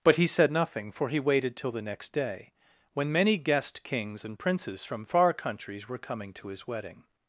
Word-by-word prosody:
But 160 -2 +9
he 170 +2 +5
said 155 -2 +6
nothing, 150 -10 -1
for - - -2
he 155 0 +1
waited 135 -3 +2
till 130 -4 -3
the 115 -1 -5
next 105 -1 -6
day, - - -4 0.4
when 145 +1 -1
many 200 +6 +5
guest 145 -3 +1
kings 105 -5 -4
and 110 -1 -10
princes 185 - -1
from 110 -2 -7
far 175 +3 +6
countries 100 -4 -7
were 125 0 -6
coming 100 -6 -8
to 100 - -11
his 95 -1 -9
wedding. - - -8
130 Hz, 205 wpm, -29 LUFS, 105-160 Hz, 0.4 s, But